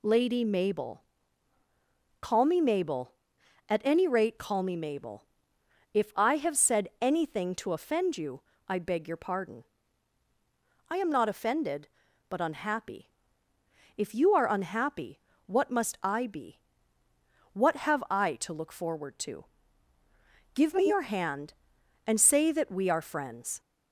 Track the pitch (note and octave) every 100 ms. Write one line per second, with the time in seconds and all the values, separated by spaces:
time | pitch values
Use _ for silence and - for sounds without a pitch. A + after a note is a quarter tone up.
0 | G#3+ A3+ B3 B3 A3+ F#3+ F#3+ E3 A#2+ -
1 | _ _ _ _ _ _ _ _ _ _
2 | _ _ - A3+ C#4 F4+ C#4+ G3+ D#3+ C3
3 | B2+ _ _ _ _ _ _ G#3+ C4+ D#4+
4 | F#4 A#3 A3 _ - G3 F#3 F3 D#3 C#3+
5 | B2+ G2+ _ _ _ _ _ _ _ G#3
6 | G#3 - A3 D4 D#4+ C#4+ - A3 F#3+ _
7 | B3+ D#4+ D#4 G#3 F3+ F3+ G3+ D#3+ - D#4+
8 | F#4 B3 D3+ B2+ _ _ - F#3 E3 F3
9 | D#3 E3 - F#3 F#3+ A2+ - _ _ _
10 | _ _ _ _ _ _ _ _ _ F4+
11 | F#4 C#4 G#3+ F#3+ A3 D4 A3 C#3+ D3+ _
12 | _ _ _ E3+ E3 D3+ G#3 A3 - G#2+
13 | - _ _ _ _ _ _ _ _ -
14 | G#3 A3 F4 F#4+ B3 G3+ E3+ G#3+ C#4 -
15 | A#2+ - _ _ - A3 C#4+ B3 A3 -
16 | F#3+ G#3+ B3 E3 G2 _ _ _ _ _
17 | _ _ _ _ _ G3 C#4 C#4+ D4+ D4
18 | - G3 G3 B2+ - D#3 D#3+ - E3 D#3+
19 | D3 - - F2+ - _ _ _ _ _
20 | _ _ _ _ _ - D4+ F4+ G4 G4+
21 | C4+ G3 E3+ C#3 D3+ _ _ _ _ _
22 | - A3 - C#4+ D#4+ D#4 C#4+ F#3+ F#3 E3
23 | - D#3 C3+ A#2 - - _ _ _